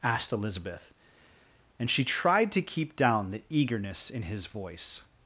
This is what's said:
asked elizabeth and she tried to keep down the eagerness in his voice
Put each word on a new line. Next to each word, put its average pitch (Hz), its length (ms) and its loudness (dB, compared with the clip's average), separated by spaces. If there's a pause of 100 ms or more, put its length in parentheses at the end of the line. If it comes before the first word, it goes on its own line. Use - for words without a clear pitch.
asked 117 280 2
elizabeth 95 640 -4 (840)
and 120 100 -2
she - 140 2
tried 196 480 2
to 190 100 2
keep 156 340 -4
down 110 360 4
the 110 180 -6
eagerness 120 600 0
in 120 140 -6
his 92 220 -6
voice 90 560 -6 (240)